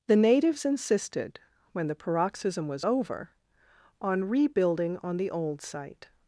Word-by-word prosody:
The 215 - +7
natives 280 +8 +5
insisted, 255 -7 -1 0.3
when 170 -4 -2
the 150 - -3
paroxysm 175 +1 -2
was 140 +3 -5
over, 245 +5 -1 0.7
on 190 -1 0
rebuilding 180 - +2
on 175 0 -4
the 190 +2 -2
old 155 -3 -4
site. 145 -2 -12
190 Hz, 135 wpm, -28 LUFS, 170-230 Hz, 0.7 s, The